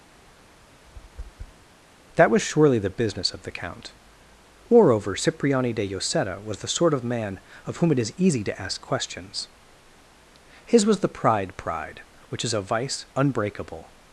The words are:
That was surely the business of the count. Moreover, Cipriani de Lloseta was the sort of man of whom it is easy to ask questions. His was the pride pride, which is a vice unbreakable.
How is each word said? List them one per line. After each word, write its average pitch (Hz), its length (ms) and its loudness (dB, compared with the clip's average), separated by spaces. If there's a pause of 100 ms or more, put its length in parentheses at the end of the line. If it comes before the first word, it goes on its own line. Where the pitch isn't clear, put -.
(2250)
That 180 160 6
was 220 120 2
surely 147 360 4
the 95 120 -2
business 98 420 -4
of 85 100 -16
the - 80 -12
count. - 440 -12 (760)
Moreover, 120 460 6
Cipriani 131 580 0
de 104 160 -2
Lloseta 98 540 -4
was 107 160 -8
the - 80 -8
sort 170 260 2
of 131 100 -2
man 113 380 -4 (240)
of - 120 -10
whom 170 140 2
it 131 80 2
is 107 180 -4
easy 165 260 2
to 104 180 -6
ask 92 200 -8
questions. - 680 -8 (1160)
His 226 200 6
was 208 140 4
the 170 100 -2
pride 104 480 0
pride, - 460 -8 (260)
which - 160 -6
is 117 80 -4
a 107 80 -2
vice 117 540 -4
unbreakable. 104 760 -2 (220)